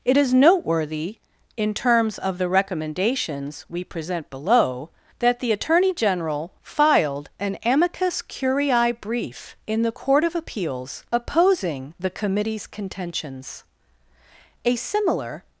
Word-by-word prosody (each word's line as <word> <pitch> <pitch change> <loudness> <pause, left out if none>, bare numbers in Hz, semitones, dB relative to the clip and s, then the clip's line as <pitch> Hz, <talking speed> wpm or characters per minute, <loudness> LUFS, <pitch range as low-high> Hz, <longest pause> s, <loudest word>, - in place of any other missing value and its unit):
It 255 +2 +4
is 275 -3 +4
noteworthy, 180 - +3 0.4
in 215 -1 -1
terms 230 -4 +3
of 190 -1 -3
the 180 -1 0
recommendations 170 - -1
we 175 +1 -5
present 170 -1 -6
below, 140 - +2 0.3
that 245 0 +3
the 245 -3 0
Attorney 340 - +3
General 175 - -1
filed 150 - +2
an 200 0 -3
Amicus 345 +8 +1
Curiae 260 -3 +1
brief 230 - -6
in 220 +1 0
the 230 - +1
Court 275 +5 +2
of 335 0 +1
Appeals 160 - -5
opposing 240 - +1
the 185 +1 -1
committee's 210 +3 -2
contentions. 170 -9 -7 1.0
A 245 +1 +3
similar 415 - -2
210 Hz, 120 wpm, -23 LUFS, 165-255 Hz, 1.0 s, It